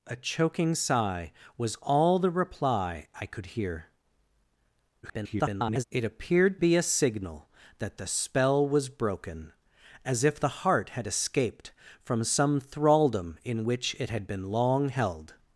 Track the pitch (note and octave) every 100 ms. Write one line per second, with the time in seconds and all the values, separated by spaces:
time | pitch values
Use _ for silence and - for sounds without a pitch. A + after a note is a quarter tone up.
0 | - A#2+ - - D#3+ - E3 D#3+ - B2
1 | G#2 F2+ E2 _ - - A#2 - - C#3+
2 | E3 F#3 F#3 E3+ F3+ - C#3 A2 F2+ E2
3 | - - G#2 - F#2 A#2 G2 D#2+ - _
4 | _ _ _ _ _ _ _ _ _ _
5 | - A2+ G#2 G#2 C#3 G2+ A2+ A2+ B2 B2+
6 | A2+ - - F3 F#3+ F#3+ E3+ E3+ E3+ -
7 | C#3 G#2+ F#2 D2+ _ _ - _ G#2 -
8 | F#2+ - - C3+ C3 C#3+ C#3+ C#3+ C3 -
9 | A2 F#2 - E2 D2+ _ _ _ - -
10 | C#3 A#2+ C#3+ D3 C#3+ - F#3+ D3 F#2 -
11 | G2+ - - D3 A#2 - - _ - -
12 | - A#2+ A2+ - C#3+ C#3+ - D3+ D3+ D3+
13 | D3+ G#2+ E2+ D#2+ B2 A2+ A2 B2 - -
14 | A#2+ A2+ F#2+ G2+ F#2+ A2 B2 C3+ C#3+ C3
15 | G#2+ D#2+ D#2 - _